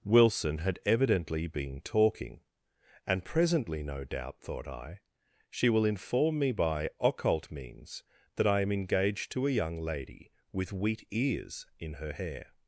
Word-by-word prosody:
Wilson 105 -8 +6
had 90 +2 -2
evidently 95 -10 +2
been 70 -4 -6
talking. 110 - +1 0.7
And 95 -1 +1
presently, 155 - +1
no 70 -1 -6
doubt, 65 - -7
thought - - -8
I, 65 -1 -10 0.5
she 125 - +2
will 110 -1 +4
inform 125 - +1
me 140 -2 +3
by 80 -7 0
occult 80 - +1
means 70 -5 -11 0.3
that - - +3
I 100 -1 +4
am 100 +1 0
engaged 100 +1 0
to 130 +2 0
a 135 -3 +1
young 85 -5 -1
lady 80 -5 -7 0.2
with 95 +1 -4
wheat 110 +3 -2
ears 120 +4 -2
in 80 -1 -8
her 75 0 -7
hair. - - -7
95 Hz, 150 wpm, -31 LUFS, 80-110 Hz, 0.7 s, Wilson